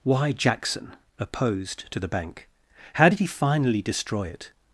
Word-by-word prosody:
Why 135 Hz, +1 st, +2 dB
Jackson 130 Hz, -, -1 dB, 0.3 s
opposed 100 Hz, -7 st, -4 dB
to -, -, -5 dB
the -, -, -5 dB
bank? -, -, -7 dB, 0.5 s
How 160 Hz, +3 st, +9 dB
did 190 Hz, +3 st, +5 dB
he 200 Hz, -, +2 dB
finally 140 Hz, -, +1 dB
destroy 100 Hz, -1 st, -3 dB
it? 80 Hz, -, -13 dB
135 Hz, 150 wpm, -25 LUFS, 105-150 Hz, 0.5 s, How